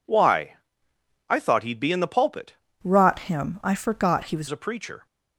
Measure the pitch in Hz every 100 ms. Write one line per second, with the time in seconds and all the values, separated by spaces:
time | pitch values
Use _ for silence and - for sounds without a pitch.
0 | - 220 160 85 73 _ _ _ _ _
1 | _ _ _ 277 - 113 113 113 139 180
2 | 170 - 285 - - _ _ _ 180 196
3 | 185 - - 156 143 170 196 196 - 214
4 | 185 160 - 156 147 143 - 226 - -
5 | _ _ _